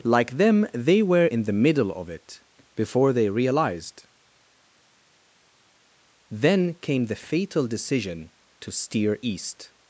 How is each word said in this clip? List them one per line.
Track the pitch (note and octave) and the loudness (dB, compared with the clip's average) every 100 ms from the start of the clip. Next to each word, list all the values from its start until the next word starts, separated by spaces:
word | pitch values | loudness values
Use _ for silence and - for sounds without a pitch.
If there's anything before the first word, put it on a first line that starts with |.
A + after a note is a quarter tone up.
Like | A#2 A#2+ A#2+ B2+ | 4 2 2 2
them | G#3+ G#3+ G#3 | 4 4 2
they | A#2+ A#2+ G3+ | -2 2 2
were | G3 F3 E3+ | 4 4 4
in | A#2 | 2
the | G#2+ | 0
middle | G2+ C#3 D3 G2+ | 2 2 2 0
of | F2+ F2 | -4 -10
it | D#2+ - - _ _ _ | -14 -16 -20 _ _ _
before | - G#2+ B2 C3+ | -6 -2 2 2
they | B2 G#2 | 4 2
realized. | G#2+ B2+ C#3 C#3+ E2+ D2+ - _ _ _ _ _ _ _ _ _ _ _ _ _ _ _ _ _ _ _ _ _ _ _ | 2 0 0 -2 -4 -12 -20 _ _ _ _ _ _ _ _ _ _ _ _ _ _ _ _ _ _ _ _ _ _ _
"Then | G#2+ D3 G3 F3 | 0 2 2 0
came | E3 - C3+ A2+ | -4 -2 -2 -2
the | G#2+ - | -6 -4
fatal | D#3+ G3 E3 B2 | -4 -2 -2 -2
decision | A2+ - C3+ G2 E2 D#2 _ _ _ | -4 -4 -4 -4 -10 -14 _ _ _
to | - | -12
steer | - - A2+ G#2 G#2 | -10 -4 -2 0 -2
east. | B2 F#2 - - - _ | -4 -8 -10 -16 -20 _